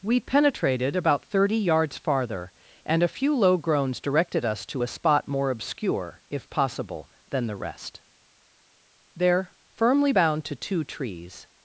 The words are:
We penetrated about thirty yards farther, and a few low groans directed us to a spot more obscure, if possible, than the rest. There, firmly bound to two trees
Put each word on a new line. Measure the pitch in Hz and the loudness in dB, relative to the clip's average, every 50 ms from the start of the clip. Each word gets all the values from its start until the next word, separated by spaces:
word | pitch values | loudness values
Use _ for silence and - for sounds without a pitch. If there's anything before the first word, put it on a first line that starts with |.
| - | 0
We | 202 240 247 | 0 0 0
penetrated | - - - - - - - - - 139 131 120 127 135 151 | 0 2 2 4 4 4 2 2 0 0 2 2 0 0 -2
about | 185 156 160 147 135 - | 0 2 2 2 2 -2
thirty | _ - 196 196 196 214 | _ 2 2 2 2 2
yards | 226 208 175 160 160 160 147 - - | 0 2 2 2 2 2 0 -4 -6
farther, | - 160 143 135 127 110 110 90 87 90 _ _ _ - - _ _ | -2 0 0 0 0 -2 -4 -6 -6 -10 _ _ _ -20 -20 _ _
and | - 160 165 170 | -2 2 2 2
a | |
few | 170 - - 262 294 302 | 0 0 -2 0 0 2
low | 254 214 185 185 | 4 4 4 2
groans | 175 143 165 151 143 139 131 123 - | 2 2 0 0 2 2 0 -2 -4
directed | - 143 135 151 180 _ - 165 120 | -4 0 2 2 0 _ -2 -2 0
us | 113 107 - - | 0 -2 -4 -6
to | - - 131 | -8 -4 -4
a | 120 | -4
spot | - - - - 165 147 139 - | -4 -4 -2 2 2 2 2 0
more | - 143 135 139 135 | -2 -4 -2 -2 -2
obscure, | 127 113 - - - - 214 202 131 101 90 85 - - _ _ | -4 -4 -8 -12 -8 -4 -2 -2 -2 -2 -4 -6 -12 -16 _ _
if | 151 135 - _ | -8 -8 -8 _
possible, | - - 139 127 - - 117 87 90 78 73 _ _ _ _ _ | -2 -2 -2 -2 -2 -8 -8 -8 -8 -10 -10 _ _ _ _ _
than | - 131 120 | -4 -4 -2
the | 110 104 | -4 -6
rest. | 98 90 82 - - - - - - _ _ _ _ _ _ _ _ _ _ _ _ _ _ _ _ _ _ _ _ _ _ _ | -6 -8 -10 -10 -12 -16 -18 -18 -20 _ _ _ _ _ _ _ _ _ _ _ _ _ _ _ _ _ _ _ _ _ _ _
There, | 160 180 180 175 185 190 - _ _ _ _ _ | 0 2 2 2 2 0 -4 _ _ _ _ _
firmly | - 226 240 277 285 285 285 | 0 2 4 4 4 4 4
bound | 240 196 170 160 151 156 - | 4 4 4 4 2 -2 -4
to | - 143 | -6 -10
two | - - - 196 170 147 | -10 -6 -2 -2 -2 -2
trees | - - - 139 113 90 85 85 90 - - - _ _ _ | -4 -6 -8 -6 -6 -6 -8 -12 -14 -16 -18 -20 _ _ _